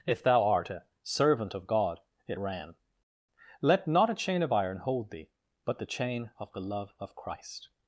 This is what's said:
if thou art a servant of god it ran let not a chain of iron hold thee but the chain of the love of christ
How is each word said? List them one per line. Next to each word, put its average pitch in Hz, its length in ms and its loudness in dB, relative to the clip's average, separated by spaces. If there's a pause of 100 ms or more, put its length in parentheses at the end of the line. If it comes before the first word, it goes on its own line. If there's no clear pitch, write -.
if 120 180 0
thou 123 200 6
art 98 280 2
a 90 140 -10 (180)
servant 135 500 2
of 92 140 -8
god 101 320 0 (280)
it 87 120 -4
ran 90 380 -6 (840)
let 170 240 2
not 185 260 4
a 220 40 -2
chain 180 280 0
of 135 100 0
iron 95 260 2
hold 120 320 -4
thee 80 200 -14 (340)
but - 140 -4
the 135 80 -6
chain 120 520 -4
of - 140 -12
the 98 80 -8
love 101 400 -6
of - 160 -12
christ - 520 -12 (180)